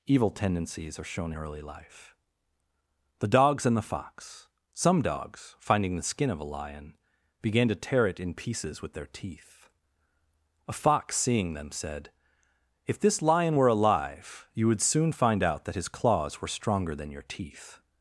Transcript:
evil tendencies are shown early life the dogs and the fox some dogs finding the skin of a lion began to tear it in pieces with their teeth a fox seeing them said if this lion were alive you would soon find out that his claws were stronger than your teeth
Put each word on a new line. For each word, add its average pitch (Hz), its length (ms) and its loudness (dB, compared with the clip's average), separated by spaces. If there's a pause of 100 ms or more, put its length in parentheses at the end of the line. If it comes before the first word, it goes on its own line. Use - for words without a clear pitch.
evil 123 240 4
tendencies 82 640 -2
are 82 80 -10
shown 82 300 -6
early 76 260 -8
life - 540 -16 (1040)
the 110 80 -2
dogs 135 380 6
and 117 100 4
the 110 60 0
fox - 640 -10 (280)
some 170 280 4
dogs - 560 -6
finding 98 360 2
the 82 60 -4
skin 139 300 -2
of 76 80 -4
a 76 40 -8
lion 73 520 -10 (460)
began 113 260 2
to 104 80 2
tear 120 320 2
it 90 120 -4
in 87 140 -6
pieces - 480 -8
with - 120 -10
their 71 120 -10
teeth - 640 -16 (1000)
a - 40 -8
fox - 440 0
seeing 98 380 0
them 73 160 -10
said 76 400 -10 (760)
if 139 100 -2
this 208 240 2
lion 160 380 4
were 131 100 6
alive 101 840 2
you 110 140 2
would 113 120 2
soon 156 320 2
find 107 320 2
out 78 220 0
that 85 100 -6
his 90 140 -4
claws 85 500 0
were - 80 -6
stronger 95 480 -2
than 73 160 -8
your 71 120 -12
teeth - 580 -14 (180)